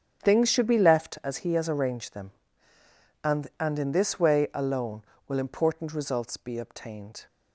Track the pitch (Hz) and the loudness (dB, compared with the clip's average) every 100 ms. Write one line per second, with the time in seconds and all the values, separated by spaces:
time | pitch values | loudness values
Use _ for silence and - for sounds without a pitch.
0 | _ _ - 214 240 - 226 233 180 160 | _ _ 4 4 4 2 2 6 6 6
1 | - - - 135 175 165 160 147 131 123 | 2 -10 -8 -6 -2 -2 -2 -2 -2 -4
2 | - 104 98 _ _ _ _ _ _ _ | -10 -12 -14 _ _ _ _ _ _ _
3 | _ _ 151 147 143 _ 143 147 139 160 | _ _ -2 -2 -4 _ -4 -2 0 0
4 | 208 - 165 147 147 143 135 131 120 107 | 0 2 4 4 2 -2 -2 -2 -4 -8
5 | _ _ _ 135 131 - 160 156 160 156 | _ _ _ -4 -4 0 0 0 -6 -6
6 | 143 123 117 - 123 117 117 - 117 107 | -2 -4 -4 -10 -8 -8 -10 -14 -14 -12
7 | 101 - - _ _ | -14 -18 -20 _ _